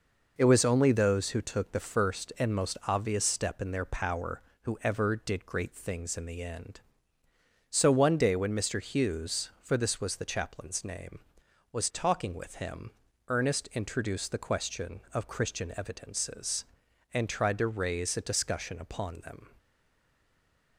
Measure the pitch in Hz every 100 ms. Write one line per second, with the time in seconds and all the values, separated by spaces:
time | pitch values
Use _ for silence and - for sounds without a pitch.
0 | _ _ _ - 127 127 123 127 139 113
1 | 101 98 - 113 - 107 95 - - -
2 | 98 - - - 120 101 92 - - 101
3 | 113 104 - - 92 - 95 92 87 -
4 | 90 85 87 85 - _ - 110 113 104
5 | 107 110 - 95 - 92 90 - - 87
6 | 85 - 85 85 87 82 92 - _ _
7 | _ _ _ _ _ _ _ - 151 131
8 | 147 160 120 92 98 107 - 101 - 143
9 | 117 80 82 - - _ - 131 113 -
10 | 98 - - - 85 - 82 - 98 90
11 | 90 - _ _ _ _ _ 120 - -
12 | 175 175 104 87 - - 87 - 110 _
13 | _ _ - 123 131 143 - 123 104 -
14 | 110 92 - 110 - 95 - - 85 -
15 | - 123 - - 117 - 87 - 98 -
16 | - - - - - - - _ _ _
17 | _ 123 113 - 104 104 113 110 90 87
18 | 87 - - - - 90 - 85 82 -
19 | 92 85 - - - - _ _ _ _
20 | _ _ _ _ _ _ _